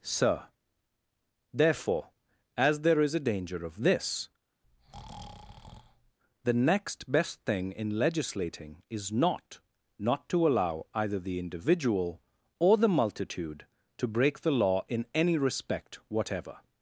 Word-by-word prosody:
Sir, - - +2 1.1
Therefore, - - +2 0.5
as 150 +1 +4
there 160 -1 +5
is 150 +1 +1
a 165 - +1
danger 90 - -3
of 80 - -11
this, - - +2 2.1
the 120 -1 +2
next 150 +4 +1
best 155 +5 +1
thing 95 -6 -2
in 105 +1 -4
legislating 90 - -2
is 105 -2 -5
not 110 - 0 0.4
not 120 +7 -1
to 170 -2 +3
allow 85 - +1
either 105 -3 -2
the 90 0 -5
individual 90 - 0 0.4
or 190 +6 +7
the 225 +1 +4
multitude 90 - -2 0.3
to 125 - -2
break 130 +6 +2
the 160 - +1
law 95 -8 +2
in 115 -1 -3
any 165 +1 +3
respect 135 -3 -2
whatever. - - -4
115 Hz, 120 wpm, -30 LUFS, 95-150 Hz, 2.1 s, or